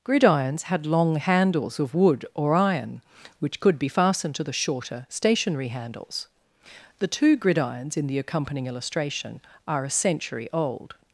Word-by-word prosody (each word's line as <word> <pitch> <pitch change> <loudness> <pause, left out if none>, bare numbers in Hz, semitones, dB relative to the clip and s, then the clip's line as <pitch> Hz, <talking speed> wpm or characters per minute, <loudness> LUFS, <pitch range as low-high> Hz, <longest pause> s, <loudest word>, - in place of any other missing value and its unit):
Gridirons 170 - +4
had 180 -4 -3
long 165 0 +3
handles 185 -1 +2
of 145 -2 -2
wood 170 -7 +4
or 150 0 +1
iron, 180 - +1 0.4
which 145 - -4
could 195 -6 +4
be 140 - -2
fastened 180 0 +1
to 160 - -3
the 145 -3 -6
shorter 125 -3 -3
stationary 200 - +1
handles. 115 -2 -8 0.7
The 190 - 0
two 300 - +5
gridirons 155 - -1
in 145 -2 -1
the 135 +1 -2
accompanying 140 -2 -4
illustration 135 +4 -5 0.3
are 145 -3 -1
a 135 - -7
century 150 - 0
old. 150 -7 -4
155 Hz, 150 wpm, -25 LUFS, 135-185 Hz, 0.7 s, two